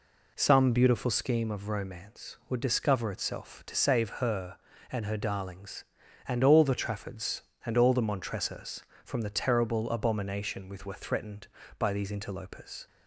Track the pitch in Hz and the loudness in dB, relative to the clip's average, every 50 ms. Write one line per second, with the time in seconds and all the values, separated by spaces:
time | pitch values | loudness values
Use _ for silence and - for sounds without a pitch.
0 | _ _ _ _ _ _ _ - - - 139 135 131 127 117 120 123 123 123 - | _ _ _ _ _ _ _ -4 4 6 6 6 6 6 6 6 6 6 4 2
1 | - 123 - - - - 120 117 113 110 107 98 101 104 107 101 98 95 92 87 | 0 -2 -2 -2 -2 -2 -2 0 0 -2 -4 -6 -4 -4 -2 -2 -4 -6 -8 -12
2 | 87 - _ - - - - _ _ _ 131 120 113 120 - - - 147 139 120 | -14 -16 _ -16 -16 -16 -16 _ _ _ -4 -2 -2 -2 -2 0 4 2 2 4
3 | 117 107 95 - - - 110 101 - - - - - - - - - - 131 120 | 2 -4 -4 -4 -6 -6 -6 -8 -10 -14 -18 -18 -16 -8 -4 -2 2 2 2 2
4 | 113 104 - - 127 120 107 95 92 90 - - _ - - - - - - 120 | 2 0 -2 -2 0 0 0 -2 -4 -8 -12 -16 _ -20 -20 -20 -14 -8 -6 -4
5 | 107 101 110 104 113 107 101 101 95 95 87 92 95 - - - - _ _ _ | -2 -2 -2 -2 -2 -2 -2 -2 -4 -6 -8 -12 -14 -14 -14 -14 -16 _ _ _
6 | - - - - - - 123 120 127 135 151 160 156 135 127 - - - - - | -20 -20 -20 -14 -6 -2 0 4 8 8 8 8 8 6 2 0 0 -4 -4 -6
7 | - - - 110 - - - - _ _ _ _ - 117 113 120 120 127 127 123 | -6 -12 -10 -8 -6 -6 -8 -8 _ _ _ _ -6 0 4 6 6 6 6 4
8 | 117 107 104 95 - - - 101 - - 92 - - - - - - _ - - | 2 2 -2 -4 -4 -6 -4 -4 -4 -4 -6 -8 -10 -12 -12 -12 -14 _ -20 -20
9 | - - - 123 110 101 - - - - 123 120 117 110 117 110 110 117 117 110 | -10 -6 -4 -2 -2 -2 -4 -2 0 2 4 4 2 2 0 -2 0 0 -2 0
10 | 107 117 107 107 98 98 98 101 98 - - 98 95 95 98 95 - 98 95 - | 2 0 2 0 -2 -2 -4 -4 -4 -6 -8 -8 -10 -10 -10 -8 -8 -8 -8 -8
11 | - - 127 - - 107 101 101 - - _ - - - - _ 117 104 101 101 | -4 -4 -4 -2 -2 -6 -10 -12 -14 -18 _ -20 -20 -20 -6 _ 0 0 0 0
12 | 101 95 104 101 - - 95 87 90 - - - - - - - - _ _ _ | -2 -2 -4 -6 -4 -6 -6 -6 -8 -10 -12 -16 -14 -14 -14 -14 -14 _ _ _
13 | _ | _